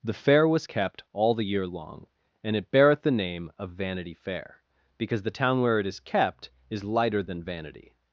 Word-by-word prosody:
The 110 -1 -3
fair 145 +6 +6
was 160 -1 +2
kept - - -4
all 110 +3 +3
the 110 -1 -2
year 100 -1 -2
long, 90 -3 -13 0.3
and 110 0 -3
it 105 -3 -4
beareth 145 +2 +7
the 150 - +2
name 90 - -2
of 100 -3 -9
Vanity 90 -2 -7
Fair, - - -10 0.4
because 115 -2 -3
the 110 - -3
town 130 -1 +1
where 115 -3 +3
it 100 - -4
is 95 - -6
kept - - -1 0.2
is 105 -2 -6
lighter 110 -1 +1
than 90 -2 -8
Vanity. 80 -8 -12
105 Hz, 200 wpm, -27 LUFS, 90-115 Hz, 0.4 s, beareth